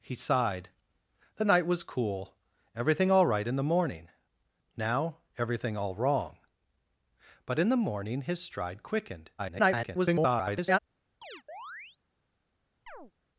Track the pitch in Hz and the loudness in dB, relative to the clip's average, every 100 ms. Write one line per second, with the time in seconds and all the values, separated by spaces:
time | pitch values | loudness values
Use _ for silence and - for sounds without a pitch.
0 | - 123 - 131 113 92 92 _ _ _ | -10 -6 2 2 2 -2 -10 _ _ _
1 | _ _ _ - 214 180 170 175 - - | _ _ _ -2 4 4 4 -2 -2 -2
2 | 110 95 95 _ _ _ _ 113 123 156 | -2 -2 -8 _ _ _ _ -2 0 2
3 | 185 190 165 104 104 135 143 170 165 87 | 4 6 6 4 2 0 2 0 0 -4
4 | 82 _ _ _ _ _ _ - 110 123 | -14 _ _ _ _ _ _ -4 0 0
5 | 165 - _ - 117 120 120 104 101 92 | -2 -8 _ -4 -2 -2 -2 -2 -4 0
6 | 131 139 80 - _ _ _ _ _ _ | 0 0 -2 -12 _ _ _ _ _ _
7 | _ _ - - - 127 190 254 185 104 | _ _ -20 -18 -4 0 2 2 2 -2
8 | 101 127 135 175 - - 90 98 - 214 | -2 -4 -2 -6 -6 -6 -6 -6 -4 -4
9 | 214 85 80 - 98 85 190 120 - 95 | -4 -14 -14 -8 -6 2 2 2 -2 0
10 | 180 170 135 120 95 104 175 202 _ _ | 2 4 4 2 0 -2 2 2 _ _
11 | _ _ - 381 - 719 1047 - - _ | _ _ -14 -14 -14 -16 -14 -16 -18 _
12 | _ _ _ _ _ _ _ _ - 523 | _ _ _ _ _ _ _ _ -18 -16
13 | 240 _ _ | -18 _ _